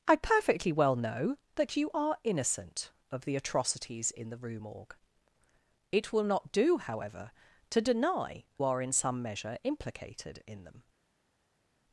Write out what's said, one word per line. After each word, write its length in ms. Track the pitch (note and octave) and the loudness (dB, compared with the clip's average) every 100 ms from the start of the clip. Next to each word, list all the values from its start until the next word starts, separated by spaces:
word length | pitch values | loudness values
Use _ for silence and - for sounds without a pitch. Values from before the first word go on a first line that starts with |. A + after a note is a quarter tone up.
| - | 6
I 80 | |
perfectly 560 | D#4 - A4 - - F#3 | 4 6 4 4 2 2
well 240 | D3+ C#3+ | 4 4
know 400 | B2 A2+ A#2 F3+ C#4+ _ | 4 0 -2 -2 -4 _
that 220 | - D4+ D4 | -2 0 0
you 140 | D4+ | 0
are 240 | D#4 D4+ - | 0 0 0
innocent 680 | A#3 E3 A#2+ - F2 - - _ _ | 0 0 0 -2 -6 -10 -10 _ _
of 140 | C3 | -8
the 100 | D3 | -2
atrocities 760 | C3+ - C#3+ - - - A#2 A2+ | -2 0 0 0 -4 -8 -4 -4
in 180 | - A2+ | -4 -10
the 80 | A#2+ | -8
Rue 220 | A#2+ A2+ | -8 -8
Morgue. 380 | G#2+ G2 G2+ - _ _ _ _ _ _ _ _ _ | -10 -12 -16 -20 _ _ _ _ _ _ _ _ _
It 200 | G#3 A3 | 0 2
will 120 | A3 | 0
not 280 | G#3 G3 - | 2 0 2
do, 260 | G3 D4 E4+ | 2 4 4
however, 540 | - A2 G#2 F2+ G2 _ - _ _ | 0 -6 -6 -8 -14 _ -20 _ _
to 120 | A3+ | 0
deny 600 | A3+ A3+ D4+ E4+ C3 - _ - | 2 2 2 0 -4 -8 _ -2
are 180 | C3+ B2+ | 0 2
in 120 | B2+ | 2
some 300 | B2 C3+ B2 | 0 0 -2
measure 360 | A#2+ G#2 G#2+ A#2+ | -4 -6 -8 -6
implicated 800 | B3+ D4+ C#3 - - - - - - | -4 -4 -8 -10 -14 -12 -14 -14 -14
in 180 | G2+ | -14
them. 200 | F2 - _ _ _ _ _ _ _ _ _ _ _ | -14 -20 _ _ _ _ _ _ _ _ _ _ _